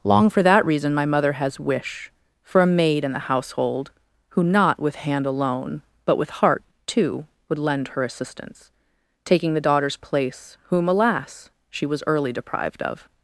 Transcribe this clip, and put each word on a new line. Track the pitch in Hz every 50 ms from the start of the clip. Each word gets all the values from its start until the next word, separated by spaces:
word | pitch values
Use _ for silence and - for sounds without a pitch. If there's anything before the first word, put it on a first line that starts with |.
| _
Long | 196 202 208 214 214
for | - 208
that | 175 180 190 220 -
reason | 165 156 147 147 147 147
my | 147 143
mother | 147 147 147 143 143 143
has | 135 139 139 - -
wish | 143 143 135 127 - - - - - - _ _ _ _ _ _
for | _ - - 185
a | 180
maid | 180 175 175 165 160 151 147 143
in | 139 127
the | 147
household, | - - 131 127 123 - - - 127 123 123 131 139 - _ _ _ _ _ _ _ _
Who | - 190 175
not | 170 185 208 196 165 - -
with | 151 147 -
hand | - - 151 143 139 135
alone, | 139 135 135 139 131 127 131 135 147 147 147 _ _ _ _ _
but | - -
with | - - -
heart, | - - - 175 143 - _ _ _ _ _
too, | - - 240 180 139 - - 156 _ _ _ _
would | _ 160 151
lend | 147 151 143 139 131 -
her | - 135 131
assistance, | 123 - - 127 - - - - - - - - _ _ _ _ _ _ _ _ _ _ _ _
Taking | - 185 165 170 165 156
the | 156
daughter's | 147 151 143 143 143 143 -
place, | - - - - 143 135 127 - - - - - _ _
whom, | _ 180 175 175
alas! | 175 185 196 220 240 196 139 - - - - - - _ _ _ _
she | - - -
was | 143 147 139 -
early | - 156 151 143 123
deprived | 123 120 - - - - - 80 - -
of. | - - - - - _ _ _